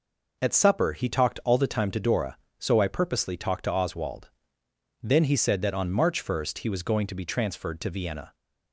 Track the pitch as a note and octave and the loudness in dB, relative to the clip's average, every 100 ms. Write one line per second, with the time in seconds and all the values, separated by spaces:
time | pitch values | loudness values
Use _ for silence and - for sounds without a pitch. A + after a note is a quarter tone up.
0 | _ _ _ _ B2+ - G3 G3 E2+ D#2 | _ _ _ _ 0 4 4 4 0 0
1 | A#2+ - B2+ - - B2 C3+ - G2+ G#2+ | -2 2 2 0 2 2 2 0 0 0
2 | A#2 G2+ C2 - _ _ - A2+ G2 - | 2 2 0 -8 _ _ 2 4 4 0
3 | F3+ A#2 - F2+ - F#2 - F2+ F#2 E2+ | -2 -2 -4 -4 -2 -2 -2 0 -2 -2
4 | D2+ G#1+ - _ _ _ _ _ _ _ | -6 -6 -16 _ _ _ _ _ _ _
5 | G#2+ D3 C#3+ C#3 - G2 G2+ F#2+ F2+ G2 | 2 4 4 2 2 0 0 0 0 2
6 | E3+ - - E2 D2+ - A#2 F#2+ E2+ G#2+ | 0 0 -4 -4 -4 -4 -4 -4 0 0
7 | G2+ F#2 F2 - G#2+ - E2+ E2 G2 F#2 | 0 -6 -4 -2 -2 -4 -8 -4 -4 -4
8 | F2 D2+ - _ _ _ _ | -4 -6 -10 _ _ _ _